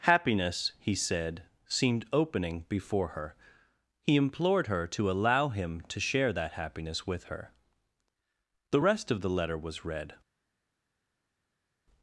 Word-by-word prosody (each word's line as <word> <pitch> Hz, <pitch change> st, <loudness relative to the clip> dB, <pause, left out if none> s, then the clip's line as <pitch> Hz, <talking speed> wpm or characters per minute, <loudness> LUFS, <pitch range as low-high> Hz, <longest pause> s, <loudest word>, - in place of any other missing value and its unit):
Happiness, 115 Hz, -, +4 dB
he -, -, -1 dB
said, 85 Hz, +1 st, -1 dB, 0.2 s
seemed 120 Hz, -4 st, +2 dB
opening 90 Hz, -, 0 dB
before 100 Hz, -2 st, -1 dB
her; 75 Hz, -2 st, -9 dB, 0.6 s
he 150 Hz, -, +4 dB
implored 165 Hz, +7 st, +3 dB
her 85 Hz, -4 st, -1 dB
to 100 Hz, +3 st, -1 dB
allow 120 Hz, +10 st, +4 dB
him 85 Hz, -6 st, -5 dB
to 105 Hz, -, -6 dB
share 135 Hz, +6 st, +3 dB
that -, -, -3 dB
happiness 80 Hz, +1 st, -6 dB
with 90 Hz, -2 st, -4 dB
her. -, -, -11 dB, 1.2 s
The 140 Hz, -, +5 dB
rest 210 Hz, +6 st, +3 dB
of 115 Hz, -, +2 dB
the 95 Hz, -, -3 dB
letter 85 Hz, -3 st, -1 dB
was 80 Hz, +1 st, -9 dB
read 75 Hz, -3 st, -7 dB
95 Hz, 130 wpm, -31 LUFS, 85-135 Hz, 1.2 s, The